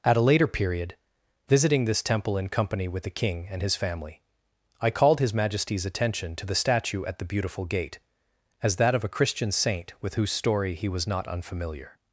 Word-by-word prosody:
At 120 - +5
a - - +5
later 150 +6 +6
period, 90 -4 -3 0.5
visiting 140 -1 +5
this 110 -1 +2
temple 110 -3 0
in 95 0 -3
company 95 -3 -1
with 95 +2 -7
the 100 - -6
king 90 -3 -3
and 95 -1 -7
his 100 -1 +2
family, 85 -5 -6 0.6
I 115 0 +3
called 145 +4 +5
his 125 -5 +1
Majesty's 105 -2 -1
attention 95 -4 -2
to 100 - -8
the 100 - -3
statue 110 -4 +2
at 95 - -7
the 100 - -7
Beautiful 95 0 -4
Gate, 85 - -4 0.6
as 105 -5 +2
that 120 +2 +4
of 125 - +1
a 110 - -3
Christian 120 -5 0
saint 95 -2 0
with 100 - -6
whose 105 -4 0
story 100 -6 0
he 100 - -4
was 90 0 -2
not 95 -2 -3
unfamiliar. 85 -5 -8
100 Hz, 200 wpm, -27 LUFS, 90-115 Hz, 0.6 s, later